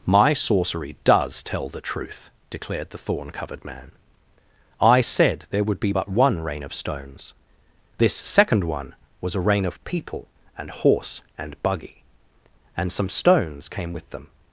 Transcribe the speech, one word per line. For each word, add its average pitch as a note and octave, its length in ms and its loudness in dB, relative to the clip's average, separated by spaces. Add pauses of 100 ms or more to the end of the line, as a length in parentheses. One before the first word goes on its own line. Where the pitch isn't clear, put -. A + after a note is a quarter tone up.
"My G#2+ 280 4
sorcery F2 680 0
does D#2+ 400 4
tell C#2+ 260 -6
the C#2+ 120 -10
truth!" - 500 -8 (180)
declared - 400 -6
the F#2 80 -14
thorn D2 320 -4
covered - 340 -10
man. C2 280 -14 (880)
"I A#2+ 200 6
said A#2+ 500 2
there G2+ 140 2
would G2+ 160 -2
be G2+ 120 0
but F#2+ 180 -2
one G#2+ 300 2
Rain D2+ 240 -6
of C#2+ 100 -10
Stones. C#2 600 -8 (640)
This A2+ 180 4
second B2+ 480 4
one D2 300 -6 (280)
was F#2 140 -4
a G2 60 0
Rain G2+ 240 2
of - 200 -6
People - 420 -8 (300)
and - 140 -10
Horse - 500 0 (160)
and D2+ 260 -10
Buggy. F#2 400 -4 (760)
And F#2 160 -2
some G2 160 -2
stones E2+ 600 2
came F2 260 -8
with D#2+ 180 -10
them." C2+ 180 -12 (240)